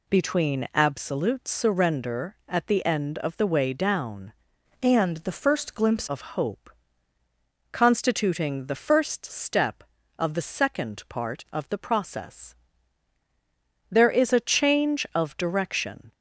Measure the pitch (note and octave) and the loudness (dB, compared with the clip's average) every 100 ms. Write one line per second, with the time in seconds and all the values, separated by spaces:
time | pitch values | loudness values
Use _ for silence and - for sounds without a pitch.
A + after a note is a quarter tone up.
0 | _ G3 - F3+ D#3 C3+ B2 - D3+ C#3 | _ 0 2 0 0 -2 -2 2 2 0
1 | - C#3 F3+ C4 - - A3+ F#3 F3 D3 | -6 -2 0 -2 -6 -2 0 2 2 2
2 | B2 A#2+ E3+ _ - F3 - G3+ - D3+ | -2 -4 -6 _ -4 -4 0 0 2 0
3 | C#3+ D3+ D#3+ - G#3 D#3+ C3 C3 F#3+ F#3+ | -2 -4 -6 -2 0 2 0 0 0 0
4 | A#2+ G2+ F#2+ _ _ _ _ _ B3 B3 | -2 -8 -14 _ _ _ _ _ 2 4
5 | F#3 D#3+ F#3 - C#4+ D4 - - A3 A3 | 4 0 -6 0 0 0 -4 0 0 0
6 | - C3+ - - B2+ - - _ _ _ | -4 -8 -6 -2 -2 -4 -18 _ _ _
7 | _ _ _ _ _ _ _ - A#3+ A#3 | _ _ _ _ _ _ _ 2 4 4
8 | - A3+ G#3 E3+ D3+ C3+ C3 C#3 - D#4 | 0 0 -2 0 -2 -4 -6 -8 2 2
9 | D4 - - - - G3+ B2+ - - _ | 2 -10 -12 -12 -2 0 0 -4 -20 _
10 | _ - E3 D#3 - - C#3 - A#2 G#2 | _ -4 -2 -2 -6 -2 -2 -2 -8 -10
11 | - B2+ A#2 - - D#3 C#3+ G3+ - A3 | -10 -6 -6 -8 -8 -8 -6 -8 -2 -2
12 | F3+ G#2+ F2+ - - _ _ _ _ _ | -2 -10 -12 -18 -20 _ _ _ _ _
13 | _ _ _ _ _ _ _ _ _ G#3 | _ _ _ _ _ _ _ _ _ 4
14 | A#3 A#3+ B3+ B3 - - C#4+ D4 D4 D4 | 6 6 4 2 2 2 4 2 2 -2
15 | - E3 D#3 - F3 G3 F#3 - G2+ G2+ | -2 -2 -2 -2 -2 -2 -2 -4 -6 -10
16 | A2 _ | -20 _